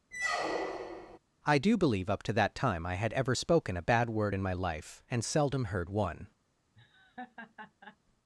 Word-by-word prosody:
I 150 -1 +6
do 215 +8 +4
believe, 110 - +1
up - - -1
to - - -1
that - - +3
time, 85 +1 -1
I 90 - -3
had 110 +3 -2
ever 130 -2 +1
spoken 160 - +2
a 85 - -5
bad 115 +5 +3
word 105 -2 0
in 95 0 -2
my 95 -1 -1
life 90 -4 -6
and 120 -3 -2
seldom 140 -5 +1
heard 90 -2 -4
one. 105 0 -3
110 Hz, 155 wpm, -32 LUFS, 95-135 Hz, -, I